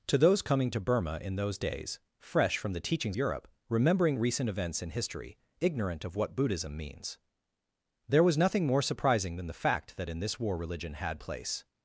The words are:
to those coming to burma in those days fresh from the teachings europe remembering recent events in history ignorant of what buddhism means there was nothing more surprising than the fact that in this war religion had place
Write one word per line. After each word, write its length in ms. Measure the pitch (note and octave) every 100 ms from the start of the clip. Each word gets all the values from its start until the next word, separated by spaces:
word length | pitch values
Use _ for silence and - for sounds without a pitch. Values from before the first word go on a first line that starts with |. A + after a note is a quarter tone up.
| -
to 100 | C3+
those 240 | D#3+ F#3+
coming 280 | - C3+ B2+
to 80 | A2
burma 400 | F#2 B2 D#2+ D#2+
in 140 | F#2+
those 220 | F#2+ G2+ G2
days 420 | F2+ - D#2 - _ _
fresh 380 | - E3+ G2 -
from 160 | G#2+
the 80 | F2
teachings 360 | - E3 A2
europe 340 | G2 C3 C#2+ - _ _
remembering 480 | A2+ C#3 F#3 E3+ C3
recent 320 | A#2+ - A#2+
events 320 | F#2+ F2 -
in 80 | E2+
history 480 | A#2+ - D#2 A#1+ - _ _
ignorant 440 | E3 C#3+ G2 D#2+
of 120 | F#2 F#2
what 200 | F#2+ -
buddhism 400 | C3+ F2 E2 D2+
means 420 | D2 - - - _ _ _ _ _ _ _ _ -
there 160 | C#3
was 140 | F3 D3+
nothing 280 | F#3 G#3 D3+
more 160 | C3+
surprising 540 | - C#3 C#3 A#2 F2+ E2+
than 120 | F2
the 60 |
fact 420 | - D3 G2 - -
that 140 | E2+
in 100 | D#2+
this 180 | G#2 -
war 180 | A2 E2+
religion 380 | E2+ E2+ D#2+
had 280 | D2 F2 D#2+
place 500 | - C2+ B1 - _ _